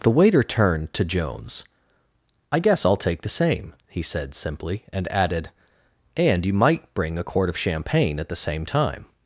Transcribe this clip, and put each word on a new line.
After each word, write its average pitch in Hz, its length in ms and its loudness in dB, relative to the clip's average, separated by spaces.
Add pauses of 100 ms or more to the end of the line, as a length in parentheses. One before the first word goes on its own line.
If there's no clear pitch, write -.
The 117 100 4
waiter 165 320 6
turned 85 500 2
to 95 120 0
Jones. 73 580 -6 (880)
"I 151 80 2
guess 202 260 2
I'll 95 120 6
take - 240 -2
the 117 80 -6
same," 160 440 -2 (140)
he - 140 -6
said 73 320 -4
simply, 82 580 -6
and 95 180 -4
added; 87 400 0 (680)
"and 104 280 2
you 98 80 2
might 131 400 2
bring 82 240 -2
a 85 60 -4
quart 95 260 0
of 85 80 -6
champagne 82 600 0
at 76 100 -8
the 85 60 -6
same 80 300 -4
time." 135 400 -2 (200)